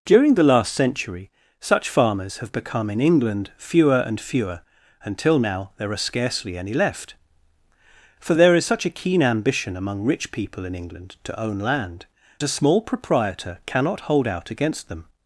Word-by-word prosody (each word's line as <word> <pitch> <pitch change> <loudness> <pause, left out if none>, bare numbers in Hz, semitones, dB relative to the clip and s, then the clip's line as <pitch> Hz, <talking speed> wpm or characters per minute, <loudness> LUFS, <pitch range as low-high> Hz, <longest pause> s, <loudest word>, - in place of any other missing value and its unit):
During 280 +5 +7
the 170 - +4
last 125 -6 +5
century 120 -9 -2 0.3
such - - +1
farmers 100 -3 +1
have - - -11
become 110 -3 -5
in 105 +2 -4
England 115 - +2
fewer 150 -6 +3
and 110 -3 -3
fewer, 100 -9 -4 0.4
until 130 +11 +1
now 95 -5 -2
there 105 -1 -5
are 100 -4 -2
scarcely 120 -7 -3
any 95 +4 -8
left; - - -1 1.1
for - - -1
there 175 +1 +8
is 170 - +2
such 230 -4 -1
a 170 -3 -4
keen 185 +1 +1
ambition 115 -5 0
among 100 +2 -6
rich - - -2
people 95 - -8
in 90 0 -8
England 90 +1 -14
to - - -9
own 110 -3 -5
land 100 -6 -3 0.4
a 145 - -1
small 150 +8 +3
proprietor 255 +3 -3
cannot - - -1
hold 145 -5 +1
out 85 0 -6
against 145 +7 -4
them. 80 0 -12
115 Hz, 170 wpm, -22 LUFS, 95-150 Hz, 1.1 s, there